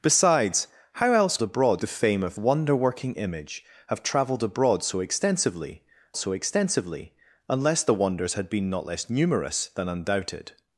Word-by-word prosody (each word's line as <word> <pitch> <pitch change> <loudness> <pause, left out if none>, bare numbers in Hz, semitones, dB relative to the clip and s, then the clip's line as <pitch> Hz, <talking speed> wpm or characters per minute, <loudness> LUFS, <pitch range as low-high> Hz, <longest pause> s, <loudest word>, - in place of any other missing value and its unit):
Besides, - - +5 0.3
how 245 0 +3
else 200 -6 +4
abroad 110 -4 +1
the - - -3
fame 100 -2 0
of 90 -1 -5
wonder 140 +6 +2
working 130 -1 -1
image 85 -7 -8 0.2
have - - -4
travelled 130 -3 0
abroad 120 +5 +1
so 95 - -1
extensively 175 - -1 0.3
so 95 - -2
extensively 180 - -2 0.4
unless 155 +4 +2
the - - +4
wonders 90 -3 -1
had 100 -3 -5
been 95 0 -2
not 95 -1 -4
less 85 +6 -6
numerous 150 +9 0
than 95 -2 -6
undoubted? 90 +3 -4
110 Hz, 150 wpm, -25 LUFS, 95-145 Hz, 0.4 s, Besides